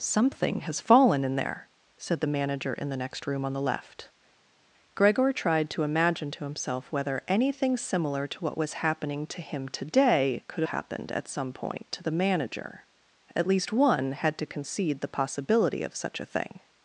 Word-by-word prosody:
"Something 245 +6 +1
has - - -4
fallen 235 - +8
in 135 0 -1
there," 135 - -3 0.3
said 170 - -3
the 150 -2 0
manager 140 -1 -2
in 145 - -5
the 135 - -4
next 130 +1 -6
room 140 -1 -2
on 135 - -3
the 135 - -3
left. 135 -2 -4 0.9
Gregor 235 +7 +6
tried 160 - +1
to 155 - -2
imagine 160 0 +2
to 150 - -9
himself 140 -3 -5
whether 140 -3 -2
anything 260 +5 +2
similar 145 -10 -1
to - - -9
what 155 -2 -3
was 155 0 -3
happening 150 -2 -1
to 175 - -8
him 140 -3 -7
today 140 - +3
could 160 - -3
happened 160 - -4
at - - -4
some 130 -2 -5
point - - -8
to - - -6
the 160 - 0
manager. 175 - -1 0.5
At 170 +2 +1
least 190 +1 +2
one 225 - +4
had 155 +2 -1
to 155 - -3
concede 145 +1 -3
the 140 - -4
possibility 140 +10 +1
of - - -6
such - - -5
a - - -11
thing. - - -4
150 Hz, 180 wpm, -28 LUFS, 140-185 Hz, 0.9 s, fallen